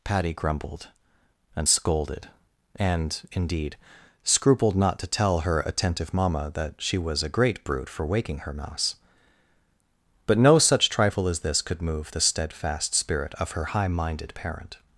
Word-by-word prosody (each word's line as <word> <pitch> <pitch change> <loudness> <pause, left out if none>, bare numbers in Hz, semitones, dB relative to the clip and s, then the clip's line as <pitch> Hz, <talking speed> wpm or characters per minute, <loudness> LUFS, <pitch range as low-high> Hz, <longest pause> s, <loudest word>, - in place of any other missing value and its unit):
Patty 95 -5 -1
grumbled 75 -2 -6 0.7
and - - +1
scolded, 75 -2 +2 0.5
and, 85 -6 -2
indeed, 80 -5 -4 0.5
scrupled 115 -7 +4
not 95 -1 +2
to 95 - -7
tell 90 -2 +1
her 85 -3 0
attentive 85 +1 -2
mamma 80 -6 -1
that 80 -1 -6
she 95 - -1
was 80 -3 -2
a 75 - -6
great 120 -3 +1
brute 70 -3 -5
for - - -6
waking 95 -8 -3
her; 75 - -10
mouse 75 -1 -3 1.3
but 110 - +4
no 145 +7 +9
such 145 -3 +6
trifle 100 -3 +1
as 85 -1 -1
this - - 0
could 85 - -7
move 80 -2 -5
the - - -7
steadfast 80 -1 0
spirit - - 0
of - - -5
her - - -5
high 100 -3 -1
minded 80 -3 -5
parent. - - -10
85 Hz, 155 wpm, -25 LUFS, 80-100 Hz, 1.3 s, no